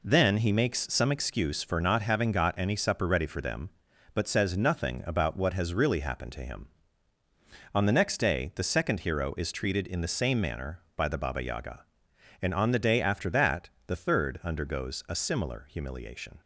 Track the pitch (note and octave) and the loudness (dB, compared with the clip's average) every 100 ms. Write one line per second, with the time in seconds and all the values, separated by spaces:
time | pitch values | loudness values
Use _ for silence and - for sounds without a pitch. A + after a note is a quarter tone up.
0 | G2 D3+ A#2 G#2 A2+ G#2 B2 - - - | 6 6 6 4 4 4 2 -2 -2 0
1 | B2+ C#3+ - - D2+ - - E2+ F2+ A2 | 2 0 -2 0 0 -2 -2 2 2 2
2 | G#2 G#2+ A#2 F#2+ E2+ G2 F#2+ G#2 - G2 | 2 0 2 2 2 0 -2 0 0 0
3 | F2+ F2+ D#2 - B1+ A1+ C#2+ _ _ _ | 2 2 0 -4 -6 -6 -10 _ _ _
4 | - - G#2 A2 G2 F#2 C3 D3 B1+ B1 | -6 -4 2 2 2 2 0 0 -4 -4
5 | - E2+ D#2+ - F#2 F#2 F2 F2+ D3 E2+ | -4 0 0 0 -2 0 -2 0 2 0
6 | C2+ B1 A#1 A#1+ B1+ G1+ G#1+ _ _ _ | -2 -8 -10 -10 -10 -10 -14 _ _ _
7 | _ _ _ _ _ - - G2+ G2+ C3 | _ _ _ _ _ -20 -4 2 4 4
8 | G3+ - G#2+ C#2 C#2 - F#2 E3 E3 G2 | 2 2 0 0 -4 -4 0 0 0 -2
9 | F2 D2+ C2+ - E2+ - G2+ F#2+ F#2 F2+ | -2 -2 -2 -4 -6 -4 -2 -2 -2 -4
10 | E2 - B2 B2 E2 A1+ C2+ E2+ _ - | -2 0 0 0 0 -4 -8 -10 _ -2
11 | D2+ C#2+ C2+ C2 B1 A#1 A#1 - _ _ | -2 0 -2 -4 -4 -6 -8 -14 _ _
12 | _ _ - - F#2 E2+ A2+ B2 A2 A#2 | _ _ -20 -4 -2 2 2 4 4 4
13 | F#2+ G2+ F#2 G#2+ A#2 D2+ - _ - F2+ | 2 0 0 2 2 0 -8 _ -6 -4
14 | - D3 C#2 B1 E2+ D#2 C#2 C#2 C2 - | 0 0 0 -4 -6 -4 -4 -4 -4 -8
15 | - - - D#3 D2 A#1 - F2 C#2 B1+ | -6 -4 -2 -2 -2 -6 -10 -8 -6 -8
16 | A1 A#1+ - - | -10 -12 -14 -16